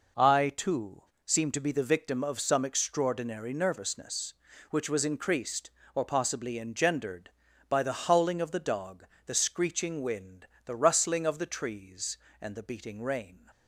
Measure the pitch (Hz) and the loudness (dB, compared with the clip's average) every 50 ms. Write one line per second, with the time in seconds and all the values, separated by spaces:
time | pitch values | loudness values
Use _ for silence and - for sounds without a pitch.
0 | _ _ _ 120 127 139 139 139 143 143 139 - - 196 175 123 107 98 92 - | _ _ _ 6 6 8 8 6 4 2 -2 -2 -2 0 0 0 -2 -6 -12 -18
1 | _ _ _ _ _ - - 165 160 147 127 147 135 147 135 143 131 120 156 156 | _ _ _ _ _ 0 2 2 2 0 -2 -2 -2 0 0 0 2 2 2 2
2 | - - 135 127 139 147 139 - - - 147 131 131 135 - - - - - 151 | 2 -4 -4 -2 -2 -4 -4 -4 2 2 4 4 2 0 -2 -2 -4 -2 0 0
3 | 139 127 123 117 120 120 110 107 110 120 131 151 180 190 165 104 98 - - - | 2 2 0 0 -4 -6 -6 -6 -6 -6 -2 0 0 0 0 -2 -6 -8 -8 -8
4 | - - - - - - - _ _ - - - - _ - 151 147 - 147 147 | -10 -10 -8 -8 -8 -10 -12 _ _ -20 -20 -20 -12 _ -2 -2 0 0 0 0
5 | 135 151 151 - - - 180 135 104 - - - - - _ _ - - _ 139 | 2 0 -2 -2 0 0 0 0 0 -6 -8 -8 -10 -12 _ _ -20 -6 _ -4
6 | 123 - 143 135 123 - - 120 113 123 120 113 113 113 110 - 156 170 170 135 | -2 0 0 0 0 0 -4 -4 -6 -6 -6 -6 -6 -8 0 2 2 2 2 0
7 | 110 101 90 87 87 - _ _ _ _ _ _ _ _ 139 139 131 131 120 - | -4 -6 -10 -10 -16 -20 _ _ _ _ _ _ _ _ 0 2 2 0 -4 -4
8 | - - 175 175 170 175 180 170 170 151 170 180 156 143 113 101 95 95 95 90 | 4 4 6 6 6 2 0 -2 -4 -4 -4 -4 -2 -2 -2 -2 -4 -12 -16 -18
9 | - _ _ _ _ - 123 - - - _ - 175 165 - - 185 170 165 151 | -20 _ _ _ _ -4 -2 0 0 0 _ 0 0 0 0 -4 -4 -4 -4 -4
10 | 127 127 113 101 95 92 92 90 - _ _ _ _ - 120 117 135 165 160 - | -2 -4 -4 -4 -6 -16 -20 -20 -20 _ _ _ _ -12 -2 6 6 6 6 6
11 | - 170 165 165 160 156 151 151 175 165 - - 151 120 107 101 95 92 92 95 | 2 2 0 0 0 0 0 0 -6 -8 -6 -6 -6 -6 -6 -8 -14 -18 -12 -10
12 | - - - _ _ - - _ 110 107 101 113 104 - 123 107 - 117 104 104 | -8 -8 -10 _ _ -20 -16 _ -10 -8 -8 -8 -8 -8 -10 -8 -8 -12 -10 -6
13 | 117 131 139 123 101 87 90 90 - - _ _ _ | -4 -2 -2 -4 -4 -10 -20 -20 -20 -20 _ _ _